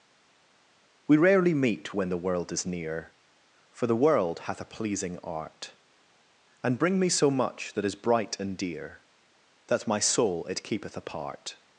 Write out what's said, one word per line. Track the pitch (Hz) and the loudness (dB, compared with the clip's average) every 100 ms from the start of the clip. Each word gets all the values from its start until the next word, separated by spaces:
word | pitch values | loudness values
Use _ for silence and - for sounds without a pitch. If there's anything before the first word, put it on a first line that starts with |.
| _ _ _ _ _ _ _ _ _ _ - | _ _ _ _ _ _ _ _ _ _ 4
We | 151 | 6
rarely | 180 196 175 | 8 6 4
meet | 151 131 95 - | 4 2 0 -4
when | 101 92 | -2 -2
the | 90 | -2
world | 90 90 85 | 0 -2 -2
is | 85 92 | -6 -4
near, | 87 80 80 82 _ _ _ _ _ _ | -6 -6 -8 -10 _ _ _ _ _ _
For | - 120 | -4 0
the | 117 | 4
World | 151 139 87 85 | 4 4 2 -2
hath | - 98 | -8 -8
a | |
pleasing | 85 - 110 95 95 87 | -10 -6 -4 -2 -4 -8
art | - 80 76 _ - _ _ _ _ _ _ _ _ _ | -8 -8 -10 _ -20 _ _ _ _ _ _ _ _ _
And | 123 120 | -2 2
bring | 170 190 | 2 2
me | 185 | 2
so | 180 147 | 4 4
much | 135 117 - - | 4 0 -2 -8
that | - | -4
is | 101 | -4
bright | - 117 117 101 - | -2 2 2 0 -6
and | 98 92 | -6 -4
dear | 92 76 71 - _ _ _ _ _ _ - | -6 -6 -10 -16 _ _ _ _ _ _ -4
That | 117 - | -2 0
my | 104 | 0
Soul | - - 113 85 78 | 2 2 2 0 -4
it | 92 | -8
keepeth | - 110 87 - | -6 -6 -6 -12
apart. | - 85 71 65 - - _ | -10 -8 -8 -10 -14 -16 _